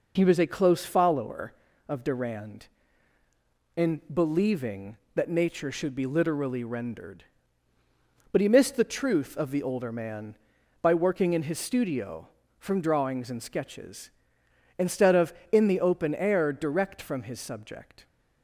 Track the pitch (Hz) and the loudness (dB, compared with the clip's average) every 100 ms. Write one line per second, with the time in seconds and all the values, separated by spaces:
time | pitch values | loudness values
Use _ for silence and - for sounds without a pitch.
0 | _ - 185 175 170 - 185 175 - 190 | _ 4 4 6 2 4 4 4 2 2
1 | 180 147 107 - - _ _ _ - 143 | 4 2 -4 -10 -12 _ _ _ -8 -6
2 | 135 127 120 110 107 104 - _ _ _ | -4 -2 -4 -6 -12 -16 -20 _ _ _
3 | _ _ _ _ _ _ _ - 170 156 | _ _ _ _ _ _ _ -2 0 -2
4 | - 151 160 165 208 185 123 98 98 117 | -4 -2 0 2 2 0 -4 -8 -12 -18
5 | _ - 143 170 170 - 139 - 156 131 | _ -4 -2 0 0 -2 -10 -6 -6 -4
6 | 131 151 165 147 135 123 117 120 120 110 | -2 0 0 -2 -4 -4 -6 -6 -6 -8
7 | 87 87 _ _ _ _ _ _ _ _ | -14 -18 _ _ _ _ _ _ _ _
8 | _ _ _ 185 202 240 - - 220 - | _ _ _ 2 8 8 6 0 -2 -2
9 | 269 180 135 - 147 143 131 127 120 117 | 0 0 -2 -6 -4 -4 -4 -6 -6 -8
10 | 113 107 107 - _ _ _ _ 170 170 | -8 -8 -12 -18 _ _ _ _ 2 4
11 | 180 180 180 170 151 160 - 247 208 131 | 2 2 0 0 -2 -6 -2 -2 0 -4
12 | 95 80 82 _ _ _ - 196 160 151 | -6 -12 -16 _ _ _ -4 -2 0 0
13 | 131 131 120 120 - 151 135 - 90 - | 0 -4 -6 -10 -8 -8 -8 -14 -16 -18
14 | - _ _ _ _ _ _ - 180 - | -20 _ _ _ _ _ _ -4 -4 4
15 | 196 180 165 - - 214 214 185 180 175 | 6 6 2 -4 2 4 4 2 2 2
16 | 156 151 202 196 147 139 156 160 190 - | -2 -2 0 2 0 -2 -2 -2 -4 -8
17 | - 135 110 117 - 117 - - - - | -10 -8 -8 -12 -12 -12 -12 -18 -18 -20
18 | _ _ _ _ | _ _ _ _